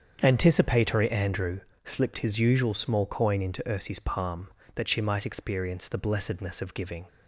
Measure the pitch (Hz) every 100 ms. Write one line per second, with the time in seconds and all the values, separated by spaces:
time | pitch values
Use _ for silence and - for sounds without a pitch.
0 | _ - 135 127 170 - - 123 113 110
1 | 104 107 101 95 90 92 - _ - -
2 | 127 - 113 104 117 127 123 101 - 107
3 | 98 - 110 101 92 - - 98 - 98
4 | - - 90 85 95 _ - - 113 -
5 | 107 101 110 - - 95 92 92 - 101
6 | 107 104 - 92 92 - 90 - 90 85
7 | 85 _